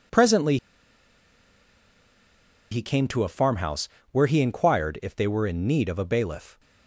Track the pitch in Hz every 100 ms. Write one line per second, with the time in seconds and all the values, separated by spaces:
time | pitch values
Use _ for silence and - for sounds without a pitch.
0 | _ - 240 208 147 139 _ _ _ _
1 | _ _ _ _ _ _ _ _ _ _
2 | _ _ _ _ _ _ _ 113 - 139
3 | 131 123 95 - 135 104 85 73 - -
4 | _ 127 143 156 127 - 175 117 78 78
5 | 98 - 104 107 104 85 98 156 90 87
6 | 90 117 101 73 - - _ _